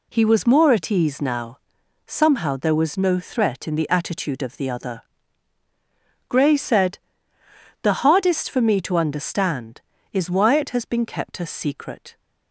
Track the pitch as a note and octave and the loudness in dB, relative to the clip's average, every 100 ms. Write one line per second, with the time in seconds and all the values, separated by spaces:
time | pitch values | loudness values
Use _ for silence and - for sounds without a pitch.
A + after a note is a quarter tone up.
0 | _ A3+ A3 A3+ - C#4 D#4+ A3 - G3+ | _ 0 2 4 4 4 6 2 2 0
1 | D#3 C#3+ C#3 A#2+ A#2 - _ _ _ _ | 0 0 -4 -4 -6 -14 _ _ _ _
2 | _ - D#4 B3+ D#3+ C3+ D#3+ D#3 D#3+ - | _ 0 2 2 0 -2 0 0 0 0
3 | F#3+ F3+ - - F3+ A#2+ - D3+ D#3+ F3+ | 0 0 -2 -2 -2 -2 -6 -4 0 -2
4 | - E3 - C3 B2+ - C3 B2 C3 A#2 | -2 -8 -6 -6 -6 -4 -4 -4 -6 -10
5 | _ _ _ _ _ _ _ _ _ _ | _ _ _ _ _ _ _ _ _ _
6 | _ _ _ B3 C#4+ D4 - A3 F#3 - | _ _ _ 2 4 2 2 2 2 -4
7 | _ _ _ _ _ - - _ G#3+ F#3 | _ _ _ _ _ -20 -20 _ -2 2
8 | C4+ F#4 F4+ - - C4 A3+ G3+ - F3+ | 4 4 2 -2 -4 0 2 0 0 0
9 | D#3+ C#3+ - - F#3+ C#3 A2+ - _ _ | 0 -4 -6 -2 -2 -2 -8 -18 _ _
10 | _ F#3+ F3 F3+ G#3+ D4 C#4 B3 - A#3+ | _ -4 -2 2 2 2 0 -6 -2 -4
11 | A#3 F3 - - E3+ - D3 C#3 - - | -2 -6 -8 -8 -10 -6 -6 -6 -12 -14
12 | - _ _ _ _ | -18 _ _ _ _